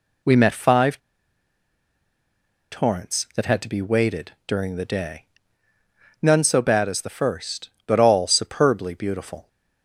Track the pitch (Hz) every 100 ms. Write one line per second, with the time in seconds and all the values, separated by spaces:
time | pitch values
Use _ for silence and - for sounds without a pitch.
0 | _ _ - 127 113 - - 123 131 -
1 | _ _ _ _ _ _ _ _ _ _
2 | _ _ _ _ _ _ _ - 127 90
3 | - - - - - 107 110 104 98 113
4 | 113 87 - _ - 101 95 90 90 98
5 | 82 78 _ _ _ _ _ _ _ _
6 | _ _ 156 156 151 131 123 107 101 92
7 | - - 135 82 - - - _ - 110
8 | 117 98 90 - - - 143 104 90 87
9 | 101 92 - 80 _ _ _ _